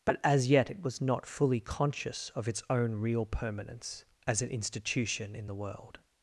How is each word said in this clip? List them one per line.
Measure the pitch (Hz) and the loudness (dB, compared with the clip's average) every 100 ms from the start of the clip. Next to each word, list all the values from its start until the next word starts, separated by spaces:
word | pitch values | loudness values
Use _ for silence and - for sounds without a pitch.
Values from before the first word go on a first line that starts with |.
But | - 139 | 0 2
as | 151 143 123 | 4 4 8
yet | 139 120 | 6 6
it | - | -2
was | 143 - | -6 -2
not | 131 120 - | 0 0 -2
fully | - 139 123 | 2 2 2
conscious | - - 143 - - - - | -2 0 0 0 -6 -8 -8
of | - 110 | -4 -2
its | 104 - | -4 0
own | 127 117 107 | 2 2 0
real | 113 117 110 | 0 0 0
permanence | - 117 104 - 117 - - - _ - | -2 -2 -6 -10 -12 -12 -14 -16 _ -2
as | 110 | -2
an | 123 | -2
institution | 127 104 113 - 135 110 - 104 110 | -4 -4 -6 -2 0 0 -4 -6 -10
in | 104 | -8
the | |
world. | 101 101 - - - _ _ | -6 -6 -8 -14 -20 _ _